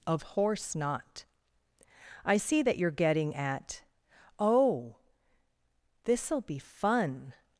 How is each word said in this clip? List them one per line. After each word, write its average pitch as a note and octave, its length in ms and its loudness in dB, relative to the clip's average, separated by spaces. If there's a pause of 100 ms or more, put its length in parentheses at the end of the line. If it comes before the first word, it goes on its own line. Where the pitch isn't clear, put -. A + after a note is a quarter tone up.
"Of E3 160 -2
horse G#3 520 -2
not. C#3+ 500 -6 (1000)
I G3+ 120 4
see D4+ 280 2
that A#3+ 160 2
you're E3+ 140 2
getting D#3 440 2
at.... C3+ 480 -6 (560)
Oh! G#3 600 2 (1040)
This'll A#3+ 380 0
be C#3+ 160 -8
fun!" D#3+ 760 -2 (260)